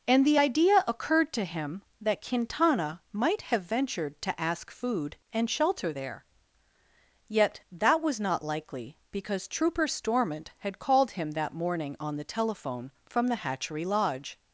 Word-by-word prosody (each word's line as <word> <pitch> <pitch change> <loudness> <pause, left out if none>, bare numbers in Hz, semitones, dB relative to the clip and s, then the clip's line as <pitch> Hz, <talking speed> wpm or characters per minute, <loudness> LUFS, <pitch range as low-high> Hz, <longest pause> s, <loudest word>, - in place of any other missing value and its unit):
And 260 +2 +7
the 300 0 +6
idea 325 +8 +6
occurred 315 +7 +2
to 220 -5 0
him 165 +2 -6 0.2
that 215 -1 -1
Quintana 235 - +1
might 275 - +1
have 235 -6 0
ventured 175 - -2
to - - -3
ask 165 +1 -3
food 200 -12 -4 0.2
and 225 +1 +1
shelter 305 - +1
there. 135 -5 -8 1.0
Yet, 215 -2 +3
that 220 - +4
was 295 -9 -1
not 180 -6 0
likely 150 -4 -6
because 195 -1 -4
Trooper 320 - +1
Stormont 220 - -1
had 200 -1 -6
called 265 -3 +4
him 160 -5 -4
that 155 0 -3
morning 165 -3 -3
on 150 -1 -5
the 150 - -7
telephone 150 - -4 0.2
from 240 +1 +1
the 240 - +1
Hatchery 145 +1 -4
Lodge. 185 -9 -1
200 Hz, 155 wpm, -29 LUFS, 155-250 Hz, 1.0 s, And